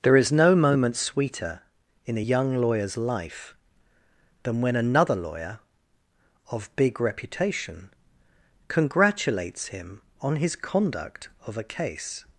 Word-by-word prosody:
There 130 +2 +8
is 130 +1 +5
no 160 +4 +8
moment 140 -7 +4
sweeter 130 +2 -3 0.4
in 115 - -4
a - - -2
young 130 +3 +1
lawyer's 115 -4 0
life 115 -9 -5 0.9
than 120 -1 -2
when 125 0 +1
another 125 +8 +4
lawyer, 90 +3 -8 0.9
of 110 -4 -7
big 130 -3 +2
reputation, 120 - -4 0.8
congratulates 165 - +1
him 95 +2 -13 0.2
on 140 +3 -1
his 165 +2 -1
conduct 195 +1 -3 0.2
of - - -9
a - - -4
case. - - -7
125 Hz, 120 wpm, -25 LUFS, 110-150 Hz, 0.9 s, There